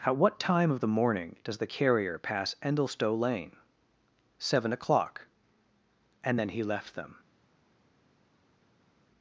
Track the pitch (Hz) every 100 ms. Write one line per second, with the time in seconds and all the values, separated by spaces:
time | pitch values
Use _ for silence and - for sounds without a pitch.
0 | - 135 202 - - 175 170 127 113 110
1 | 120 101 82 - - 101 107 - 139 117
2 | 95 85 - 104 95 - 143 147 135 -
3 | 110 113 120 110 85 - _ _ _ _
4 | _ _ _ _ - 135 113 120 - 139
5 | 80 - - _ _ _ _ _ _ _
6 | _ _ 127 120 104 107 104 101 - -
7 | 73 - _ _ _ _ _ _ _ _
8 | _ _ _ _ _ _ _ _ _ _
9 | _ _